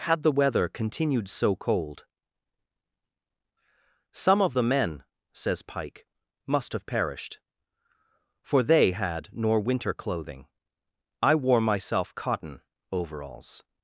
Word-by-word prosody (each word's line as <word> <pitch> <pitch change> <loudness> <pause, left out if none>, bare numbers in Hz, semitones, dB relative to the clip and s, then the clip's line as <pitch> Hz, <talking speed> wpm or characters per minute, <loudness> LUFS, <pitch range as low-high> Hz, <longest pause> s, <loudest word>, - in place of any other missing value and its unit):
Had 165 -2 +2
the 155 - +5
weather 140 -2 +3
continued 115 -1 -2
so 100 - +2
cold 80 -4 -3 2.1
"some 190 +3 +4
of 180 -10 +2
the 125 - +3
men," 115 - 0 0.3
says - - -1
Pike, - - -10 0.4
"must - - 0
have - - -5
perished, - - -3 1.0
for 135 -3 +3
they 155 - +6
had 90 -4 -4
nor 110 -1 +2
winter 125 +3 -1
clothing; 75 -6 -7 0.7
I 155 - +6
wore 130 -5 +4
myself 105 -3 0
cotton - - -5 0.3
overalls." 75 -8 -7
110 Hz, 115 wpm, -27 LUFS, 90-140 Hz, 2.1 s, they